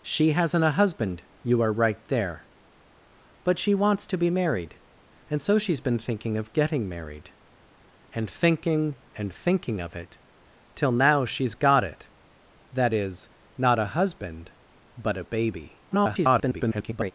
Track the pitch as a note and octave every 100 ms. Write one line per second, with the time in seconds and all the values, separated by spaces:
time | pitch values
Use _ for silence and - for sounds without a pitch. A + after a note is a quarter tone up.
0 | - - D#3+ D3+ E3+ F3 D#3+ D3 G3+ -
1 | G2+ F2 - - A#2+ A#2 A2+ G#2+ A2+ G#2
2 | - B2+ F#2 E2 - _ _ _ _ _
3 | _ - - - - F3+ - G3 G#3 G3+
4 | - F3+ F3 F3+ F3 G#2 E2 - - _
5 | _ - - D3 - G#3 G#3 C#3+ B2+ A#2
6 | - A2 A2+ A2 G#2+ - D3+ D3+ G2 E2+
7 | D#2 D2+ - - - _ - _ - _
8 | - A#2 A2 - E3+ D#3+ E3 D#3 D#3 C3+
9 | - - G#2 - - F#3 - G#2 E2+ F2
10 | E2+ - - _ - - _ - C#3 A#2+
11 | C#3 D3 B2 - B2+ - C#3 C#3 F2+ -
12 | - _ - _ _ - - B2+ B2 A2
13 | G2 F2+ - - - - B2+ A#2 G2+ D#3
14 | F#3+ - F2+ E2 E2+ - - - - -
15 | A2 F#2+ E2+ A2+ A2+ F#2 D2+ - - G3
16 | G3+ G#2 C#3+ A#2+ C3 G2+ A#2 G#2+ - A2
17 | G2+